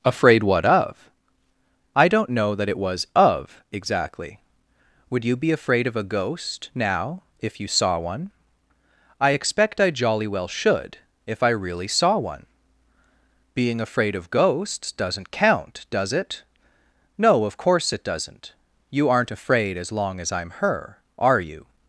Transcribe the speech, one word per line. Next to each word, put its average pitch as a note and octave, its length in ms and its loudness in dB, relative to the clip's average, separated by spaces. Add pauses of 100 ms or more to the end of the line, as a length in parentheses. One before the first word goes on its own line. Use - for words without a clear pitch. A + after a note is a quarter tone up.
"Afraid A#2+ 380 6
what F#2+ 240 2
of?" - 460 0 (840)
"I D3+ 120 6
don't G#3+ 240 0
know G#2 240 0
that G2+ 140 -2
it F#2 100 -4
was F#2 260 -2 (100)
'of' G2+ 460 2 (100)
exactly." F2 680 -6 (720)
"Would B2 120 -2
you B2 140 0
be D#3+ 140 0
afraid B2 340 0
of A2+ 100 -4
a A2 80 -2
ghost, G#2 720 -6
now, A2 480 -4 (160)
if - 220 -8
you G2+ 80 -8
saw F2+ 320 0
one?" G2+ 320 -8 (880)
"I C#3 120 4
expect G#3 480 0
I G3 120 2
jolly A2+ 360 0
well F#2+ 220 -4
should, - 520 -2 (260)
if A2 160 -4
I B2 80 4
really F#2 380 -2
saw G3 300 2
one." E2+ 280 -8 (1080)
"Being A#2+ 280 -2
afraid G#2+ 340 0
of F2+ 140 -8
ghosts E3 640 0
doesn't F#2+ 380 -6
count, - 580 0
does G2 240 -2
it?" - 300 -6 (760)
"No, G3 260 4
of G2+ 140 -6
course F3+ 340 2
it G#2 120 -6
doesn't. - 500 -8 (360)
You C#3 200 2
aren't B2 220 2
afraid G#2+ 440 0
as F2+ 160 -8
long G2 260 -4
as F2+ 140 -6
I'm F2 200 -6
her, - 500 -4 (160)
are B2 240 2
you?" D#2 240 -12 (240)